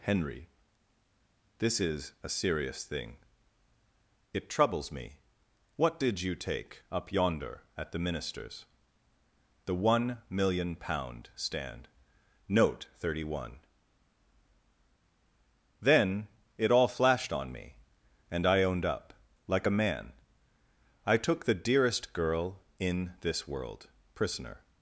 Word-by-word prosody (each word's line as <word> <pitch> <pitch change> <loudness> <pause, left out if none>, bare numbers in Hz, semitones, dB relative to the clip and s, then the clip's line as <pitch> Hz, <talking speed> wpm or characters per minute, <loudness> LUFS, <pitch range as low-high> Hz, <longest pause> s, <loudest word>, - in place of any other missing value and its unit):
Henry, 90 -9 -1 1.1
this 115 +1 +2
is 75 -5 -2
a. - - -8
serious - - -1
thing. - - -7 1.2
It - - -5
troubles - - +2
me. 75 +2 -11 0.6
What 165 +2 +2
did 120 - +1
you 95 -1 -1
take 85 - -6
up - - -4
yonder 90 -6 0 0.2
at - - -8
the 85 - -5
minister's?' 85 -3 -5 1.0
THE 90 - -1
one 115 +5 +2
million 90 -3 0
pound 65 -8 -6
Stand - - -5 0.6
NOTE - - +4
thirty 80 -2 -3
one 70 - -9 2.2
Then 100 +3 +5 0.3
it 110 +1 +2
all 125 0 +8
flashed 130 0 +4
on 70 -2 -4
me, 65 - -14 0.6
and 85 +1 -1
I 95 +1 +7
owned 90 -2 +2
up, - - -3 0.4
like 95 +2 +2
a 105 +1 +3
man. 105 -1 0 1.0
I 110 +1 +7
took 165 +9 0
the 115 - +4
dearest 125 -3 +3
girl 85 +3 -1 0.2
in 90 -1 -2
this 85 -1 -2
world, - - -9 0.2
prisoner - - -4
95 Hz, 115 wpm, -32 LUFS, 85-110 Hz, 2.2 s, all